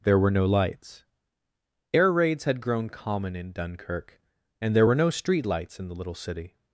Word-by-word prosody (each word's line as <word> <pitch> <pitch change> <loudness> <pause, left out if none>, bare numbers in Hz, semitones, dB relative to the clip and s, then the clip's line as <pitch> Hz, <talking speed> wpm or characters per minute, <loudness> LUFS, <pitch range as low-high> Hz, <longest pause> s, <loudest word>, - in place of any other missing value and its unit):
There 100 -1 +6
were 100 +1 +4
no 95 -1 +2
lights. 100 -2 -1 0.9
Air 190 +1 +7
raids 165 -4 +1
had 130 -3 0
grown 115 -2 -2
common 100 -4 -6
in 90 +1 -10
Dunkirk, 85 -1 -9 0.4
and 110 0 -1
there 110 0 +8
were 120 +2 +5
no 165 +3 +4
street 170 -2 -1
lights 90 -3 -4
in 95 -2 -10
the 85 - -10
little 90 -1 -8
city. 85 +1 -10
100 Hz, 185 wpm, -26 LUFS, 90-120 Hz, 0.9 s, there